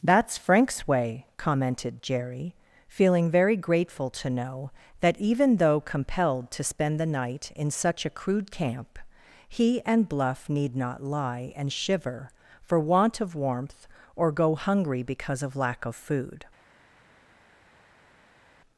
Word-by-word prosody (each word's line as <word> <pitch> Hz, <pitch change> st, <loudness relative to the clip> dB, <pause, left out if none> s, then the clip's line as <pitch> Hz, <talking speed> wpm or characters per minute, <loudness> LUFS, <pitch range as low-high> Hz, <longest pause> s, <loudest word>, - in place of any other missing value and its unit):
"That's 185 Hz, +6 st, +5 dB
Frank's 220 Hz, +9 st, +4 dB
way," 125 Hz, -3 st, 0 dB
commented 125 Hz, -5 st, -2 dB
Jerry, 125 Hz, +7 st, -5 dB, 0.3 s
feeling 180 Hz, -3 st, +4 dB
very 185 Hz, +6 st, +5 dB
grateful 170 Hz, -7 st, 0 dB
to 130 Hz, +4 st, -5 dB
know 130 Hz, +2 st, -6 dB, 0.3 s
that 175 Hz, -1 st, +3 dB
even 235 Hz, +4 st, +4 dB
though 155 Hz, -4 st, +5 dB
compelled 140 Hz, -2 st, -2 dB
to 145 Hz, -, -5 dB
spend 150 Hz, +3 st, -1 dB
the 165 Hz, -, 0 dB
night 130 Hz, -3 st, -4 dB
in 150 Hz, -1 st, -2 dB
such 170 Hz, +4 st, 0 dB
a 160 Hz, -, -3 dB
crude 195 Hz, +6 st, -3 dB
camp 125 Hz, -, -6 dB, 0.5 s
he 235 Hz, 0 st, +2 dB
and 225 Hz, -2 st, +4 dB
Bluff 135 Hz, -4 st, -2 dB
need 145 Hz, -3 st, -1 dB
not 125 Hz, +1 st, -4 dB
lie 130 Hz, -3 st, -4 dB
and 140 Hz, -1 st, -5 dB
shiver 135 Hz, -10 st, -3 dB, 0.3 s
for 170 Hz, -, +2 dB
want 185 Hz, +9 st, +4 dB
of 195 Hz, -7 st, -4 dB
warmth 135 Hz, -1 st, -5 dB, 0.3 s
or 170 Hz, -1 st, +2 dB
go 155 Hz, 0 st, +3 dB
hungry 155 Hz, -7 st, 0 dB
because 135 Hz, +2 st, -5 dB
of 140 Hz, -1 st, -6 dB
lack 125 Hz, -2 st, -2 dB
of 115 Hz, -1 st, -7 dB
food. 140 Hz, -5 st, -5 dB
150 Hz, 135 wpm, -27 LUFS, 130-180 Hz, 0.5 s, That's